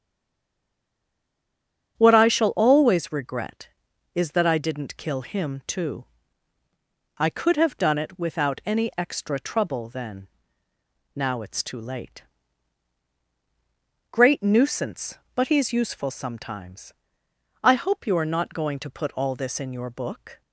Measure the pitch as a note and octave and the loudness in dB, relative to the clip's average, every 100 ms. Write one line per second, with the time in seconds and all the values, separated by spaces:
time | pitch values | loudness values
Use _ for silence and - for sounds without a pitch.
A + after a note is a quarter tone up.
0 | _ _ _ _ _ _ _ _ _ _ | _ _ _ _ _ _ _ _ _ _
1 | _ _ _ _ _ _ _ _ _ _ | _ _ _ _ _ _ _ _ _ _
2 | A3+ A3 A3+ - G#3+ - A3+ C#4+ C4+ F3 | 8 8 6 4 0 4 6 6 6 2
3 | - D3 B2+ B2+ G#2 _ - _ _ _ | 0 -6 -4 -6 -8 _ -20 _ _ _
4 | _ F3 E3 F3 E3+ D#3+ D#3+ D3 C#3+ - | _ -4 0 2 2 2 0 -4 -8 -8
5 | D#3+ C3+ B2 G3+ D3+ C3+ - - E3 G2+ | -6 -6 -4 -4 -4 -6 -8 -6 -4 -6
6 | - _ _ _ _ _ _ _ _ _ | -12 _ _ _ _ _ _ _ _ _
7 | _ _ D#3 - E4 D4 D#4+ - E3+ D3 | _ _ 0 2 0 2 2 2 0 0
8 | D#3 - E3+ E3 D3 C3+ - A3 A3+ - | -4 -4 -4 0 -2 -2 -2 -2 -2 -4
9 | F3 - - C#3 - A3+ G3+ B2+ A2+ C3 | -6 -8 -6 -6 -2 -2 -2 -4 -6 -8
10 | A#2 G2 G2 _ _ _ _ _ _ _ | -8 -10 -16 _ _ _ _ _ _ _
11 | _ C3+ C3+ B2 G#2 - - B2 A2+ C3 | _ -4 -4 -4 -6 -8 -8 -10 -8 -8
12 | E2+ - _ _ _ _ _ _ _ _ | -10 -16 _ _ _ _ _ _ _ _
13 | _ _ _ _ _ _ _ _ _ _ | _ _ _ _ _ _ _ _ _ _
14 | _ - B3 D4 G3+ A3 C#4 - C#3 - | _ 4 6 6 4 4 4 0 -6 -8
15 | - - _ - F3+ D4 C4 A#3 A#3 - | -14 -16 _ -4 2 2 2 -2 -4 -4
16 | C#3 - B2+ A#2 - G#2 F#2 F#2+ - _ | -8 -6 -8 -8 -10 -10 -10 -16 -20 _
17 | _ _ _ _ _ _ - B3+ F#4 G4+ | _ _ _ _ _ _ 2 2 0 -4
18 | - F3 D#3 E3 - - D3+ C#3+ C#3+ - | 0 -2 0 -2 -4 -4 -4 -4 -10 -6
19 | D3+ - C3+ B2+ C3 - C3 B2+ B2 A#2+ | -6 -2 -4 -4 -6 -6 -6 -6 -8 -6
20 | B2 A#3 - - _ | -6 -8 -16 -20 _